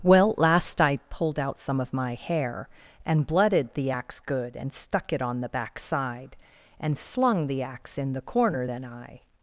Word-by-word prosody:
Well, 190 +4 +8
last 165 +2 +5
I 145 -3 +5
pulled 160 -3 -2
out 140 -2 -3
some 135 -1 -1
of 130 0 -5
my 130 -2 -2
hair, 140 -2 -3 0.4
and 155 -3 +2
blooded 180 - +3
the 135 -2 -1
axe 125 -1 -4
good, 125 -4 -4
and 135 +1 -8
stuck 200 -4 -2
it 155 -4 -1
on 125 0 -3
the 120 - -5
back 120 -3 -6
side, 130 -1 -3 0.4
and 150 -2 -1
slung 240 - +2
the 135 -1 -3
axe 130 +2 -6
in 135 -1 -3
the 130 - -5
corner. 205 - 0
Then 125 0 -6
I 120 -1 -15
135 Hz, 190 wpm, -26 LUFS, 125-165 Hz, 0.4 s, Well